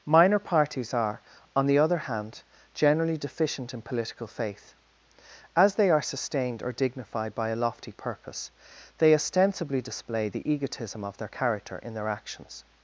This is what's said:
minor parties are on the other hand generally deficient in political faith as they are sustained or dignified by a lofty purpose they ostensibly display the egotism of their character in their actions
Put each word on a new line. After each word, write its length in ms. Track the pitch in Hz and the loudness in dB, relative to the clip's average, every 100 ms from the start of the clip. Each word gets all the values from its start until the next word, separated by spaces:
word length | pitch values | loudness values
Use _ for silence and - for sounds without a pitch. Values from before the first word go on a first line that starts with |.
minor 340 | - 160 185 208 | 6 6 8 4
parties 540 | - 170 147 139 117 | 2 2 2 -2 -4
are 280 | 123 107 104 _ - _ | 0 0 -4 _ -20 _
on 120 | 135 139 | 0 4
the 100 | 143 | 4
other 220 | 156 170 | 4 2
hand 440 | 135 113 107 - _ _ _ | -2 -6 -6 -14 _ _ _
generally 440 | - 147 156 165 160 | 2 2 4 0 -2
deficient 560 | 143 - 156 - 127 | -6 -2 -2 -2 -8
in 80 | 120 | -10
political 460 | - 120 113 - 107 | -6 -6 -6 -10 -12
faith 460 | - 110 101 - _ _ _ _ _ - - - | -6 -6 -6 -20 _ _ _ _ _ -20 -20 -2
as 200 | - 196 | 4 4
they 140 | 202 196 | 6 4
are 120 | 151 | 4
sustained 640 | - 135 - 143 127 117 | 0 -8 -4 -2 -2 -4
or 80 | 127 | -6
dignified 640 | 123 131 127 110 117 110 | 0 -2 -2 -8 -6 -4
by 140 | 107 113 | -4 -4
a 60 | |
lofty 360 | 113 120 - - | 0 -2 -4 -16
purpose 600 | - 123 107 - - - _ - - - _ | -8 -8 -8 -12 -12 -14 _ -20 -20 -20 _
they 160 | 160 | 4
ostensibly 680 | 151 - 185 196 190 147 135 | 4 2 2 2 0 -4 -4
display 480 | 120 - - 113 107 | -4 -12 -6 -4 -2
the 200 | 107 - | -4 -2
egotism 540 | 147 139 - 113 107 | -2 -4 -6 -10 -8
of 140 | 101 - | -10 -8
their 100 | 107 | -12
character 520 | - 127 104 - - | -4 -2 -2 -6 -12
in 120 | 117 | -10
their 140 | 110 107 | -6 -4
actions 560 | 104 - - - - _ _ | -6 -8 -16 -16 -20 _ _